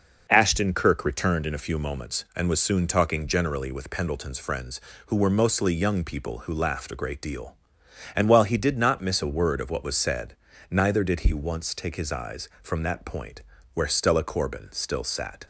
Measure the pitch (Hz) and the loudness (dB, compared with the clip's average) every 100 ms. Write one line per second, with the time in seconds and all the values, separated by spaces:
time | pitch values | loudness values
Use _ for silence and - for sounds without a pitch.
0 | _ _ - 107 107 - 101 90 101 85 | _ _ 4 4 6 4 2 4 4 4
1 | - - 95 85 76 73 - 80 73 71 | 0 0 2 2 0 -6 -4 -2 -2 -6
2 | 58 - - - 87 87 - 95 87 92 | -6 -8 -8 -2 0 0 2 2 2 2
3 | 80 78 76 87 82 71 67 67 - - | 2 0 0 0 0 -2 -4 -6 -8 -4
4 | 87 69 67 65 - 69 62 - - - | -4 -4 -6 -8 -6 -6 -8 -14 -16 -20
5 | - 107 98 101 113 - 98 85 101 101 | -2 2 4 6 4 4 2 2 0 0
6 | 78 69 57 55 - 78 80 69 - - | -2 -6 -6 -8 -6 -2 -2 -4 -8 -8
7 | 65 71 76 64 58 _ _ _ _ - | -6 -6 -6 -8 -10 _ _ _ _ -20
8 | - - 107 117 101 113 135 131 120 131 | -6 0 8 8 8 2 2 2 2 2
9 | 92 92 76 76 85 69 65 82 71 69 | -2 -2 -2 0 0 0 -4 -4 -4 -2
10 | - 64 55 - _ - - 92 98 104 | -2 -4 -8 -16 _ -20 -2 2 2 2
11 | 95 87 - 73 78 82 - - - 76 | 0 2 2 2 -4 -4 -6 -6 -6 -6
12 | 71 69 57 55 - - - 82 82 - | -6 -6 -8 -12 -14 -18 -6 -2 -2 -4
13 | - 80 53 - - - - - 76 - | -6 -8 -8 -14 -20 -20 -8 -2 0 2
14 | 92 80 78 85 71 57 50 - - 69 | 4 4 2 -2 -2 -4 -10 -10 -6 -4
15 | 60 - 53 - | -4 -6 -8 -10